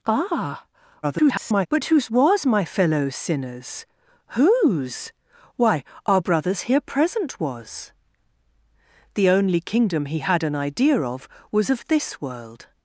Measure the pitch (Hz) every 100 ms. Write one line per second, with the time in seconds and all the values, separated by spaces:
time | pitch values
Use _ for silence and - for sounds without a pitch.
0 | - 226 381 302 156 139 _ _ _ _
1 | 147 - 302 - - 202 175 302 - 311
2 | - 233 285 403 269 214 165 - 170 156
3 | 139 - - 147 127 123 - - - _
4 | _ _ _ 220 302 508 349 165 127 -
5 | - _ _ _ _ - 233 160 - -
6 | - 190 175 165 180 190 - 269 - 269
7 | 330 453 330 - 151 120 113 - - _
8 | _ _ _ _ _ _ _ _ _ _
9 | _ - 190 190 196 175 - 233 220 165
10 | 139 156 160 170 160 147 143 143 277 254
11 | 127 131 - - _ 208 202 254 - 311
12 | - - 139 123 113 117 - _